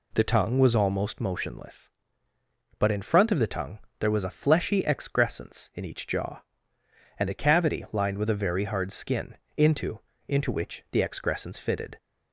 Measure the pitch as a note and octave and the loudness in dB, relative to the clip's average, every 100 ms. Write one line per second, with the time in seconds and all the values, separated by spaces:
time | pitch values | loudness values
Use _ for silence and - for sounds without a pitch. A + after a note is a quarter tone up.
0 | _ - G#2+ A2+ G2 C3 C3 A#2 G2+ G2 | _ 0 4 2 2 4 4 6 2 2
1 | G2+ - A2 F2 - A1 - - - _ | -2 -2 -4 -2 -6 -10 -14 -16 -20 _
2 | _ _ _ _ _ _ _ _ G#2+ G#2 | _ _ _ _ _ _ _ _ 2 2
3 | - F3 A3 E3 A2 - C#2 G#2 - _ | 4 4 4 2 0 -2 -6 -10 -18 _
4 | G#2+ G#2+ F#2 - - E3 - G3+ - C#3+ | 0 0 -2 -2 2 2 2 0 0 -2
5 | - - A#2 - - - - - F#2 - | -2 0 0 -2 -10 -14 -12 -10 -8 -8
6 | - F#2 - - _ _ _ _ _ _ | -4 -4 -4 -10 _ _ _ _ _ _
7 | _ - G2 G2 D3 E3 E3 E2 - G#2 | _ -4 -4 0 2 4 2 -2 -4 -2
8 | G2+ G2 G#2 G2+ G2 F2+ G2+ G#2 F#2+ - | -2 0 0 0 0 0 -2 -2 -4 -6
9 | - A#2 B1+ - _ - D3+ D3+ D#2+ - | -4 -4 -4 -14 _ 2 2 4 -2 -6
10 | _ _ - C#3 C#3+ F2+ F2 - _ A2+ | _ _ -2 -2 0 -2 -4 -10 _ 0
11 | F2+ - E2+ D#2 F2 - - F#2+ - - | 0 -2 -4 -4 -6 -6 -4 -4 -6 -12
12 | _ _ _ | _ _ _